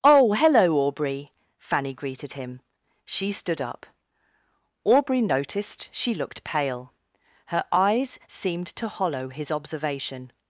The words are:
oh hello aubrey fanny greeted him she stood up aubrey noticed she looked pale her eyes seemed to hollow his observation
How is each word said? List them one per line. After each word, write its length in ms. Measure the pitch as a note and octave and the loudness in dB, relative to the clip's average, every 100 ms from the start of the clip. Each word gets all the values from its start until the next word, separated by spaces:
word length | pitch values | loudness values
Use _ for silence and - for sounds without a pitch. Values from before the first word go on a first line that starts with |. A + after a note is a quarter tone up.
oh 300 | D4 D4 A#3+ | 8 8 6
hello 440 | G#3 D#4+ C4+ F3+ D3+ | 4 4 6 4 4
aubrey 540 | C#3 C#3 C#3+ C#3 C#3+ _ _ _ | 0 0 -2 -4 -10 _ _ _
fanny 360 | - D3+ C3+ | -4 -2 -2
greeted 400 | C3 C#3 C3 C#3 | -6 -8 -6 -10
him 280 | - B2+ B2+ _ _ _ _ | -10 -10 -12 _ _ _ _
she 280 | - - G3 | -8 -4 -2
stood 280 | G3 - D#3 | -4 -4 -4
up 260 | B2 - - _ _ _ _ _ _ _ _ _ | -4 -8 -16 _ _ _ _ _ _ _ _ _
aubrey 380 | F#3+ C4 C4+ B3+ | 4 4 4 0
noticed 680 | G#3+ C3+ C#3+ G3+ G#3 - - | 2 0 0 -4 -6 -10 -10
she 240 | - B3 | -4 -2
looked 300 | F#3 C#3 - | -2 -4 -8
pale 480 | - D#3 C#3 B2 B2+ _ _ _ _ _ - | -4 -2 -2 -4 -10 _ _ _ _ _ -4
her 180 | E3+ - | -4 0
eyes 480 | F3+ G3 A3+ C4+ - - | 2 4 2 -2 -8 -12
seemed 400 | - F#3+ E3+ F3+ - | -4 -4 -4 -6 -6
to 120 | A3 | -8
hollow 420 | - F3+ C3+ C3 | -2 -2 -2 -6
his 200 | B2+ D3+ | -8 -4
observation 840 | D3+ C#3+ D3+ D3+ C#3+ - C3 B2+ _ | -4 -4 -4 -4 -4 -6 -10 -12 _